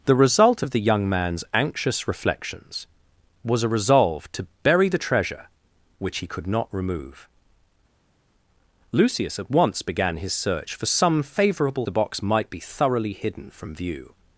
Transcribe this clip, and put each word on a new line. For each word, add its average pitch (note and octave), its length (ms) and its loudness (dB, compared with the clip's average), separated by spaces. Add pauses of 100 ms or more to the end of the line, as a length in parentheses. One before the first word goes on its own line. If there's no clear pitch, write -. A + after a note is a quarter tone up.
The C3+ 100 6
result G#3 480 6
of C#3+ 80 -6
the A#2+ 80 0
young G#2 280 2
man's F2 360 0 (100)
anxious A2+ 540 -2
reflections - 800 -6 (560)
was A#2 180 0
a A2+ 80 0
resolve G#2+ 600 2
to - 160 -10 (160)
bury F3+ 260 4
the F3+ 80 -2
treasure - 480 -2 (540)
which F#2+ 200 -6
he F2+ 80 -10
could E2+ 200 -8
not A2 240 -2
remove. F2+ 580 -6 (1600)
Lucius B2+ 460 0
at G2+ 140 -8
once C#3+ 320 2
began F2+ 340 -2
his F#2 160 -6
search - 400 -4
for - 140 -6
some E3 340 2
favourable C#3+ 640 -2
the G2+ 60 -4
box G#2 300 -2
might G#2+ 280 0
be F2 100 -10
thoroughly A#2+ 540 -2
hidden - 360 -8
from D#2+ 240 -12
view. D2+ 400 -8 (240)